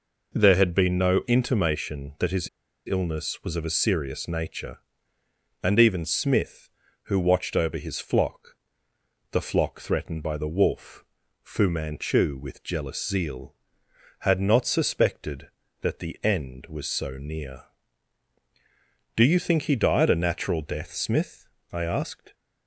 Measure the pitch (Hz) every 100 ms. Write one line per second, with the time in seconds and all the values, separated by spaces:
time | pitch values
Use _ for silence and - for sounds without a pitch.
0 | _ _ _ - 104 90 92 87 92 90
1 | 92 92 - 120 120 113 85 78 - 71
2 | 69 - 87 92 - _ _ _ - 95
3 | 87 78 - - 92 82 78 - 113 87
4 | 69 69 - 82 82 - 62 - _ _
5 | _ _ _ _ _ _ 92 101 117 92
6 | 80 - 139 120 - - _ _ _ _
7 | - 98 90 90 - 92 82 78 76 -
8 | - 117 76 - - _ _ _ _ _
9 | _ _ _ 90 - 90 76 - - 82
10 | - 80 78 76 76 87 92 67 - -
11 | _ _ _ _ - - 98 82 78 76
12 | - 120 82 67 69 - - 82 71 -
13 | - 98 80 65 65 _ _ _ _ _
14 | - _ - 95 98 117 - - 147 -
15 | 110 - - 71 - _ _ _ 90 -
16 | 82 - 107 95 67 64 - 76 - -
17 | 73 67 71 78 67 65 - _ _ _
18 | _ _ _ _ _ _ _ _ _ _
19 | _ - 127 175 - 165 - 127 87 95
20 | 156 85 87 82 - 82 76 76 76 -
21 | - 127 175 - _ _ _ 87 85 107
22 | 160 - - _ _ _